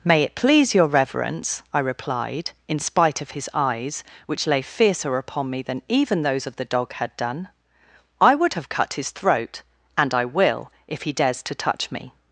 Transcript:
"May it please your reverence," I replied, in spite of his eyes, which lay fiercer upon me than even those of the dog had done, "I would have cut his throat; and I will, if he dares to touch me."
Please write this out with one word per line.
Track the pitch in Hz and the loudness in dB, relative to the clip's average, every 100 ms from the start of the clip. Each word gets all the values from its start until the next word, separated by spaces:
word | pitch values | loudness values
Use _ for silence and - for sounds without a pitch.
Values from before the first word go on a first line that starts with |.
"May | 175 160 | 4 4
it | 143 | 2
please | - 254 302 269 | 2 4 6 6
your | 196 156 | 4 4
reverence," | 143 135 127 120 156 147 - _ | 4 2 -2 -4 -4 -8 -10 _
I | 147 | -2
replied, | 131 127 - 123 117 135 - _ - | -2 -4 -6 -4 -4 -6 -10 _ -6
in | 151 | -4
spite | - - 165 - | 0 2 2 2
of | 143 | -10
his | 147 - | -10 -6
eyes, | 147 139 117 131 - - - - | -2 -2 -2 -6 -10 -16 -20 -8
which | 151 160 | -4 0
lay | 139 | 0
fiercer | 127 - 220 180 147 127 | -2 2 2 2 -2 -4
upon | - 147 131 | -4 -6 -4
me | 131 | -6
than | 131 127 _ | -6 -8 _
even | 254 285 180 | 0 2 0
those | 147 135 135 | 0 -2 -4
of | |
the | - | -8
dog | 127 123 123 | -2 -2 -2
had | - 117 - | -4 -6 -4
done, | 120 135 185 _ _ _ _ _ _ _ | -4 -4 -10 _ _ _ _ _ _ _
"I | 208 285 | 4 6
would | 339 | 2
have | 180 139 | -2 -6
cut | - - | -2 -2
his | - 135 | -2 -8
throat; | - 190 131 113 - _ _ _ - | -2 2 2 -2 -14 _ _ _ -2
and | 139 | 0
I | 123 | 0
will, | 123 151 175 117 123 _ - | 0 2 2 0 -10 _ -12
if | 143 | -6
he | 156 | -6
dares | 135 135 127 | 0 0 0
to | - - | -8 -4
touch | - - - | -4 -4 -6
me." | - 127 _ _ | -8 -12 _ _